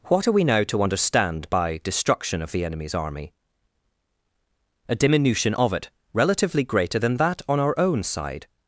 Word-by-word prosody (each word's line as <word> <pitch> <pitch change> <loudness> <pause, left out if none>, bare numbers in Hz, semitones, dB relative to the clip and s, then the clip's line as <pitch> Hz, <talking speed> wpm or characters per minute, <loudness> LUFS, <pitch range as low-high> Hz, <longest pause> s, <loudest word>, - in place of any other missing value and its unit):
What 185 +4 +2
are - - +6
we 205 -3 +4
now 110 -9 +3
to 105 0 -1
understand 85 -4 +1
by 85 -3 -1
destruction - - -1
of 80 - -9
the 90 -1 -3
enemy's 80 0 -7
Army? 75 -3 -7 1.5
A 120 - -1
diminution 135 -4 +3
of 120 -3 +1
it 85 - -6 0.2
relatively 180 -4 +2
greater 115 -4 0
than 120 +2 0
that 165 +5 0
on 140 +1 +1
our 145 +2 0
own 175 - +1
side. - - -6
115 Hz, 165 wpm, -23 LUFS, -, 1.5 s, are